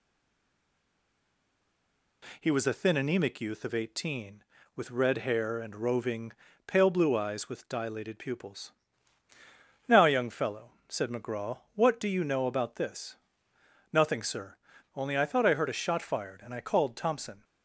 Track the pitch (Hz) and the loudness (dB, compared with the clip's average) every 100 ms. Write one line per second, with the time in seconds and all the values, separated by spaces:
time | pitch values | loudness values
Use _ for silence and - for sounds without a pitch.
0 | _ _ _ _ _ _ _ _ _ _ | _ _ _ _ _ _ _ _ _ _
1 | _ _ _ _ _ _ _ _ _ _ | _ _ _ _ _ _ _ _ _ _
2 | _ _ - - 165 139 131 117 190 151 | _ _ -20 -2 2 2 2 2 2 2
3 | 139 185 139 - 107 107 123 117 113 - | 2 2 0 -2 -6 -6 -4 -4 -4 -6
4 | 165 135 101 104 _ _ _ - - 123 | -6 -8 -10 -18 _ _ _ -12 -8 0
5 | 131 139 131 117 110 117 113 104 120 123 | 2 2 0 -2 -2 -6 -8 -4 0 0
6 | 120 113 113 - - _ - 190 190 180 | 0 -4 -8 -14 -20 _ 0 4 4 4
7 | 160 113 104 107 - - - 123 113 110 | 2 2 0 -6 -10 -12 -8 -6 -4 -6
8 | 107 107 - 120 98 101 - _ _ _ | -8 -10 -8 -8 -10 -14 -18 _ _ _
9 | _ _ _ - - - _ _ - 226 | _ _ _ -20 -20 -20 _ _ 6 8
10 | 165 135 120 - 117 104 120 _ _ - | 8 4 -2 -2 -4 -4 -16 _ _ -4
11 | 127 117 - 104 104 127 _ - 247 233 | -4 -4 -6 -6 -6 -8 _ 4 4 4
12 | 208 185 151 135 131 131 120 - 131 - | -2 -2 0 0 0 0 -4 -4 -6 -6
13 | - - _ _ _ _ _ _ _ 156 | -16 -18 _ _ _ _ _ _ _ 2
14 | 156 131 - 110 98 - _ - _ - | 2 0 -4 -8 -10 -18 _ -20 _ -8
15 | 139 139 147 254 220 147 135 117 - 170 | -2 0 2 4 4 4 0 -2 -2 -2
16 | - 123 98 95 120 120 - 196 139 117 | -2 -4 -4 -14 -12 -12 0 0 0 -2
17 | 170 147 - 101 _ _ | -4 -4 -10 -14 _ _